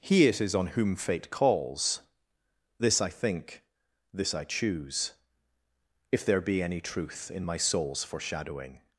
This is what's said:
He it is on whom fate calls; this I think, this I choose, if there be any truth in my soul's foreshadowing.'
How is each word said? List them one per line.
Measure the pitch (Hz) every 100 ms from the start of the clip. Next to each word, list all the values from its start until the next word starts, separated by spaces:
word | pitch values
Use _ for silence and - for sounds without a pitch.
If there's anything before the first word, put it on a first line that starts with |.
He | - 196 139
it | 101
is | 104
on | 95 90
whom | - 104
fate | 92 - 95 -
calls; | - 139 92 65 69 - - _ _ _ _ _ _ _ _
this | 117 -
I | 92
think, | - 113 87 - - _ _ _ _ _
this | 95 95
I | 80
choose, | 76 - 113 85 69 - - - _ _ _ _ _ _ _ _ _
if | 127
there | - 95
be | 90 95
any | 87 87
truth | - - 78 - -
in | 92
my | 87 85
soul's | - 90 73 67
foreshadowing.' | - 80 - 82 76 69 65 65 _